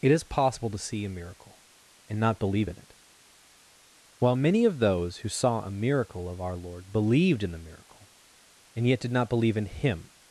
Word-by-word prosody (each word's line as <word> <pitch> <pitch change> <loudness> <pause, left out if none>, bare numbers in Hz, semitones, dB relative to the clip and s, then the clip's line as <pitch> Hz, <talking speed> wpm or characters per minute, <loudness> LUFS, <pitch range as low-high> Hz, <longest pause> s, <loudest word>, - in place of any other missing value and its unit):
It 135 - +6
is 160 +1 +5
possible 130 -5 0
to 105 - -6
see 105 +1 -5
a - - -6
miracle, 90 0 -15 0.4
and 105 0 -5
not 110 0 +2
believe 105 0 0
in - - -9
it; - - -23 1.3
while 125 0 +4
many 175 - +4
of 200 - +3
those 95 -4 +1
who 110 - -6
saw 115 -1 +1
a 95 - -9
miracle 100 -5 -2
of 90 +1 -10
our 90 0 -5
Lord 90 +2 -13
believed 120 - +4
in 95 - -2
the 80 - -11
miracle, 80 -1 -21 0.6
and 115 +1 0
yet 130 0 +4
did 120 - -5
not 125 -2 +1
believe 115 -2 +2
in 105 -1 -1
him. - - -3
110 Hz, 200 wpm, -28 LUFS, 95-125 Hz, 1.3 s, It